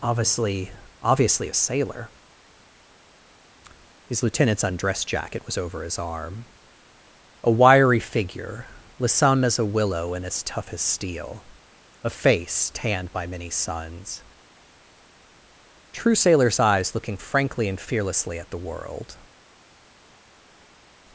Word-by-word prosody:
Obviously 115 -5 0 0.3
obviously - - +3
a - - -14
sailor. - - 0 1.9
His 120 -4 -3
lieutenant's 115 -1 +2
undress 95 +1 -1
jacket - - -5
was - - -5
over 90 0 -6
his 85 - -4
arm. 85 +6 -9 1.0
A 115 - +4
wiry 125 +1 +8
figure, 105 -5 -6 0.3
lissome 130 +2 +4
as 120 -2 +3
a 115 - 0
willow 100 -5 -2
and 90 0 -7
as 90 - -3
tough - - -7
as - - -6
steel; 90 -3 -3 0.6
a - - -2
face 85 - +1
tanned 90 -5 -4
by 85 -1 -6
many 85 -1 -11
suns; 85 +2 -5 1.7
true 230 0 +1
sailor's 150 - +5
eyes 100 -3 +3
looking 115 -3 -6
frankly 130 +2 -1
and 95 -1 -5
fearlessly 95 -6 -2
at 85 - -15
the 85 - -10
world. - - -11
100 Hz, 115 wpm, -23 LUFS, 90-120 Hz, 1.9 s, wiry